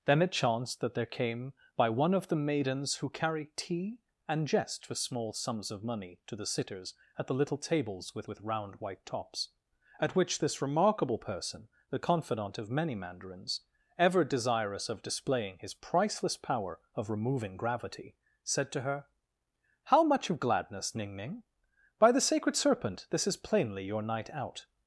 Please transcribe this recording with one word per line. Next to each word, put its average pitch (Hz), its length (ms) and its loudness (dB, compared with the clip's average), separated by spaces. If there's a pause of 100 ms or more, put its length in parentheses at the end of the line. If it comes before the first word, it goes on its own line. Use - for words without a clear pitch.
Then 147 160 6
it 185 100 4
chanced 120 500 0
that 120 140 -2
there 117 100 0
came 120 480 -4 (220)
by 117 140 6
one 143 240 4
of 185 140 2
the 175 80 2
maidens 143 640 0
who 143 120 -4
carry 160 460 -4
tea 185 440 -4 (280)
and 156 200 0
jest - 380 0
for 120 100 -8
small 113 380 -4
sums 113 380 -4
of 101 120 -8
money 101 440 -6
to - 80 -6
the 104 100 -8
sitters - 500 -6 (220)
at - 100 -6
the 139 60 -2
little 139 240 0
tables 104 580 -4
with 107 140 -8
with 104 140 -10
round 104 340 -4
white 98 300 -10
tops, - 440 -8 (500)
at 151 160 0
which 180 240 2
this - 220 0
remarkable 147 560 2
person, - 520 -8 (200)
the 135 100 -2
confidant 117 580 0
of 107 120 -8
many 147 260 -2
mandarins, 92 680 -8 (360)
ever 180 260 6
desirous 113 680 0
of 107 140 -6
displaying 104 560 -2
his - 160 -10
priceless - 600 0
power 98 420 -2 (160)
of 113 140 -4
removing 107 480 -2
gravity, 113 580 -6 (280)
said - 280 -2
to 139 100 -4
her: 139 240 -4 (800)
"'How 311 180 8
much 285 260 2
of 160 100 0
gladness, 101 540 0
Ning 101 220 -6
Ning? 143 280 -8 (540)
By 226 140 10
the 254 100 4
Sacred 302 340 2
Serpent - 540 0
this - 180 0
is 190 100 -2
plainly 107 460 0
your 104 200 -2
night 113 260 -4
out. - 380 -8 (200)